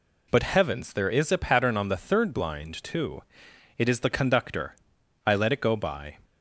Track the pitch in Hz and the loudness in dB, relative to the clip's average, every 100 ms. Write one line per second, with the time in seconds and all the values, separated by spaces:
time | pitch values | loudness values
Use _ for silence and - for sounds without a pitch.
0 | _ _ _ 120 - 190 175 82 - - | _ _ _ 0 4 2 2 -2 -6 -2
1 | 95 120 156 185 - 123 127 107 101 95 | 0 0 0 -2 2 4 4 0 -2 -4
2 | - 208 226 117 85 73 78 - - 127 | 0 0 0 -2 -4 -6 -10 -12 -8 -6
3 | 117 67 _ - - - - - 117 123 | -6 -8 _ -20 -20 -20 -20 -2 0 2
4 | 127 - 131 127 - - 69 - _ _ | -2 0 2 2 0 -8 -8 -12 _ _
5 | _ _ - 101 107 139 117 110 92 71 | _ _ 0 2 2 0 0 0 -4 -6
6 | 71 - _ _ | -12 -16 _ _